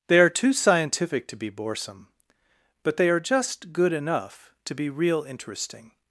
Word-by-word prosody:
They 175 0 +8
are 175 -1 +9
too 255 +9 +2
scientific 175 - +2
to - - -10
be 110 0 -8
boresome, 105 -1 -8 0.8
but 155 -1 -1
they 180 -2 +4
are 170 0 +3
just 255 0 -1
good 175 +1 +2
enough 160 +1 -5
to - - -7
be 150 0 -4
real 160 +2 0
interesting. 115 -2 -10
165 Hz, 165 wpm, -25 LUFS, 125-175 Hz, 0.8 s, are